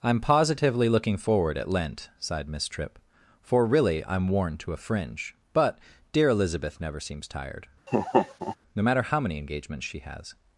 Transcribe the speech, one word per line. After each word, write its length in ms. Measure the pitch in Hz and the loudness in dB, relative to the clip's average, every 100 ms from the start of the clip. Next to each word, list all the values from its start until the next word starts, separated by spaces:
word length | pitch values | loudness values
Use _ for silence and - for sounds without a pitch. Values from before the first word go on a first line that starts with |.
"I'm 160 | 120 117 | 0 0
positively 680 | - 147 156 143 147 120 117 | 4 4 4 2 2 4 4
looking 280 | 113 113 98 | 4 2 -2
forward 400 | - 107 80 73 | 2 2 2 -2
at 120 | 73 | -2
Lent," 400 | 92 78 - - _ | -2 -2 -8 -16 _
sighed 300 | - 80 71 | -6 -6 -6
Miss 200 | 76 - | -6 -6
Tripp; 300 | - 76 - _ _ _ _ | -6 -8 -10 _ _ _ _
"for 240 | - 123 117 | 0 2 4
really 380 | 151 110 80 - | 4 4 2 -2
I'm 220 | 92 92 | 0 2
worn 260 | 98 87 76 | 2 0 -4
to 160 | - | -8
a 40 | 78 | -8
fringe, 580 | - 110 69 57 - _ _ | -4 -4 -4 -10 -12 _ _
but 260 | 151 139 - - - _ | 2 2 -2 -20 -20 _
dear 160 | 151 151 | 2 4
Elizabeth 520 | 107 92 80 73 - | 4 2 0 -6 -6
never 200 | 80 73 | -8 -8
seems 260 | - 73 - | -10 -12 -10
tired, 400 | 71 67 - - _ - 113 - 123 - - - - _ 104 | -10 -10 -12 -18 _ -2 -2 4 4 4 -6 -10 -10 _ 0
no 60 | |
matter 200 | 110 127 | 2 2
how 180 | 117 151 | 0 -2
many 180 | 120 76 | -2 -4
engagements 480 | 73 73 - 73 - | -6 -8 -6 -10 -8
she 140 | 80 | -10
has. 340 | 73 71 - - _ | -12 -14 -14 -20 _